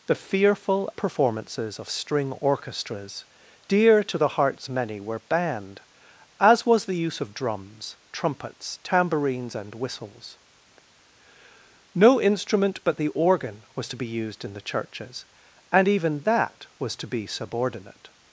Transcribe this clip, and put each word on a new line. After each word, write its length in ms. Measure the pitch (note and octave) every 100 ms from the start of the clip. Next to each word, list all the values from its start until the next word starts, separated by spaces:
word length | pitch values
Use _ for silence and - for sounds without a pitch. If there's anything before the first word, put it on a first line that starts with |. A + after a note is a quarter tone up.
| -
The 80 |
fearful 720 | C#3 - F#3+ G3+ G3+ - G3 F#3+
performances 880 | - F#3+ - C3 A2 G#2+ - A2+ G2
of 100 | G#2+
string 440 | - - D3 C#3
orchestras, 920 | C3 C#3+ C#3 - - - G#2 G2 - - _ - _ -
dear 360 | G3+ A3+ G#3+
to 120 | G3+ D3+
the 120 | D3+
hearts 380 | - C#3 - -
many, 320 | B2+ A2+ G#2+
were 220 | G2+ A2+
banned, 580 | _ E3 F3 A#2 F#2+ G2 _ _ - - - _
as 260 | G3 A#3
was 200 | A#3+ A3+
the 120 | - F3+
use 220 | E3 -
of 140 | A2
drums, 640 | G#2 B2 G#2 G2 A2 - - _
trumpets, 680 | - D#3+ C3 A2+ - - -
tambourines 720 | - F3+ F3+ D#3 C#3+ B2+ B2
and 200 | A2 G#2
whistles. 640 | A2+ B2 - G#2+ A2+ - - _ _ _ _ _ _ _ _ - - - - _ _ _
No 260 | F3 A3 C4
instrument 600 | G3 G#3 - G3+ G3 F#3
but 120 | - D#3
the 120 | D3+
organ 560 | C3+ E3+ F#3 A#2+ G#2+ -
was 140 | - -
to 80 | B2
be 100 | A#2+
used 380 | A2+ A2 G2+
in 80 | A2
the 80 | G2+
churches, 640 | - A#2+ - - A2+ B2+ - _ _ _ _
and 140 | F#3 F#3+
even 340 | G3+ D#3+ D3
that 460 | F3 A3+ B2+ _ - _
was 160 | B2 -
to 100 | A2
be 180 | A#2+
subordinate. 840 | G2 - A2+ A#2 B2 G#2+ F#2+ - - _ _